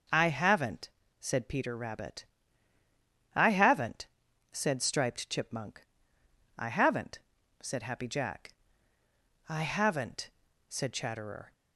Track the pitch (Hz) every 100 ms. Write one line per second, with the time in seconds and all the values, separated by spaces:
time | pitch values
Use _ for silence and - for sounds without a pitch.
0 | _ 156 165 131 180 202 123 85 - _
1 | _ _ - 131 110 139 123 117 117 110
2 | 85 - - _ _ _ _ _ _ _
3 | _ _ _ - 190 190 208 240 113 -
4 | - _ _ _ _ - - 127 - 151
5 | 123 - - - - 113 107 - _ _
6 | _ _ _ _ _ - 117 135 285 175
7 | - - _ _ _ _ - 131 110 120
8 | 120 147 120 - - _ _ _ _ _
9 | _ _ _ _ - 156 151 156 214 156
10 | 113 - - _ _ _ _ - 131 -
11 | 123 110 107 - - _ _